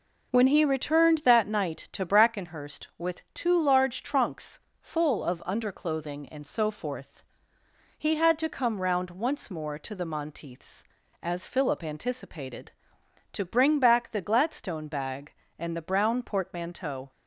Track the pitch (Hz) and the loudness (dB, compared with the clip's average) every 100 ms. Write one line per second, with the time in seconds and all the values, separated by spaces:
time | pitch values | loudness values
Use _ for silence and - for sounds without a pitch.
0 | _ _ _ 247 262 294 302 269 - 320 | _ _ _ 4 6 6 4 2 2 4
1 | 330 320 262 240 202 214 185 160 - - | 4 4 6 4 4 -2 -2 -4 -10 -8
2 | 175 208 226 208 170 160 143 - - _ | 2 6 6 2 -8 -8 -10 -12 -16 _
3 | 175 175 _ - 339 349 302 269 262 - | -6 -6 _ -4 2 4 6 4 4 -2
4 | - 277 208 - - - _ _ - 320 | 0 0 0 -2 -16 -18 _ _ -4 2
5 | 330 202 147 170 - 220 220 - 175 160 | 2 2 0 -2 -2 -2 -4 -4 -4 -2
6 | 151 143 147 151 147 - 214 214 151 131 | -4 -8 -8 -12 -8 -2 -2 -2 -6 -6
7 | 139 - _ _ _ _ _ _ _ _ | -10 -20 _ _ _ _ _ _ _ _
8 | 311 311 330 330 320 - 247 208 185 180 | -2 4 4 2 -2 -2 -2 0 0 0
9 | 180 175 185 285 - 170 151 151 - 185 | -2 -4 -2 -2 -6 -6 -4 -6 -8 -6
10 | 165 156 147 - 139 123 - - - _ | -4 -4 -6 -10 -16 -16 -16 -20 -20 _
11 | _ _ 165 180 - 254 269 151 160 151 | _ _ -4 -4 -2 0 0 0 -4 -4
12 | 247 240 - 160 131 120 - _ _ _ | -6 -6 -10 -10 -8 -10 -14 _ _ _
13 | _ _ _ - 180 233 277 302 247 240 | _ _ _ -6 -2 2 2 4 4 4
14 | - 196 180 226 320 - - 156 151 147 | 0 -6 0 2 2 -2 -6 -6 -4 -4
15 | 135 135 143 _ _ - 170 165 156 190 | -4 -6 -10 _ _ -8 -6 -4 -2 0
16 | 214 247 240 196 180 175 170 170 165 135 | 2 0 -2 -4 -2 -6 -8 -6 -6 -6
17 | 139 _ | -10 _